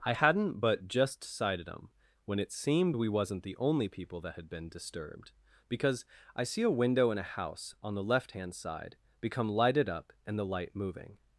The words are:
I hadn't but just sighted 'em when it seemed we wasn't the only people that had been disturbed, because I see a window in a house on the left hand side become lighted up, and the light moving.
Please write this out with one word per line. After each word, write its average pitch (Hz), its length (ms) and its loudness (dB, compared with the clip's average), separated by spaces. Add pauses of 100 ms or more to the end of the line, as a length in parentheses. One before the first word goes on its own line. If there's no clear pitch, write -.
I 120 100 2
hadn't 156 500 4
but 104 280 2
just 127 360 0
sighted 92 460 -4
'em - 200 -14 (360)
when 101 140 0
it 101 120 -2
seemed 160 460 2
we 113 120 2
wasn't 101 360 0
the 95 140 -8
only 135 300 2
people 90 340 -10
that 82 140 -8
had 80 140 -12
been 82 200 -8
disturbed, - 640 -12 (380)
because 127 360 0 (300)
I 123 80 -2
see 214 200 -2
a 233 80 4
window 123 400 6
in 101 80 0
a 95 40 -4
house - 580 -6
on 104 140 -4
the 101 80 -2
left 120 300 0
hand 92 220 -8
side 80 420 -10 (240)
become 113 280 -2
lighted 120 400 4
up, 82 240 -8 (140)
and 107 100 -2
the 104 80 0
light 92 300 -4
moving. 95 420 -6 (220)